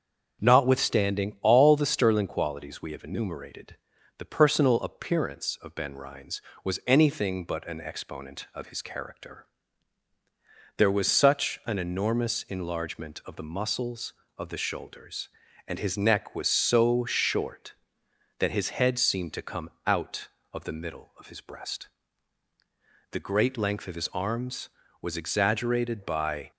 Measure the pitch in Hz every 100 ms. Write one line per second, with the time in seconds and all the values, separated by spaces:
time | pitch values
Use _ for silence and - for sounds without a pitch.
0 | _ _ _ _ 110 127 127 131 - 113
1 | 101 98 101 - 107 123 147 147 147 -
2 | 117 107 98 - 76 71 71 - 80 76
3 | 73 95 104 78 69 73 - - _ _
4 | _ - - - 151 - 139 117 92 _
5 | - 170 90 69 - - 78 - 73 69
6 | 67 69 67 - - - 95 92 - 139
7 | 156 - 101 92 87 80 - 82 80 -
8 | - 69 69 69 - - - - - 69
9 | 67 - - - _ _ _ _ _ _
10 | _ _ _ _ _ - - - 101 101
11 | 95 - 139 147 - - - 101 87 90
12 | 104 120 117 - - 92 85 82 82 -
13 | 78 78 - 82 78 90 107 - 123 117
14 | - _ _ - 87 85 - 78 71 -
15 | - - - _ _ - - 87 101 104
16 | 107 101 - 82 - - - 117 120 120
17 | 117 - - 104 71 - - _ _ _
18 | _ _ _ _ 87 98 - - 127 123
19 | - 98 87 - - 87 80 _ - 95
20 | 80 - - _ _ 82 - 80 82 69
21 | - - - - - - - - - _
22 | _ _ _ _ _ _ _ _ _ _
23 | _ 92 - 101 123 127 101 104 - 82
24 | - 92 98 117 127 - - _ _ _
25 | 87 85 80 104 101 110 120 120 120 113
26 | 98 78 76 76 71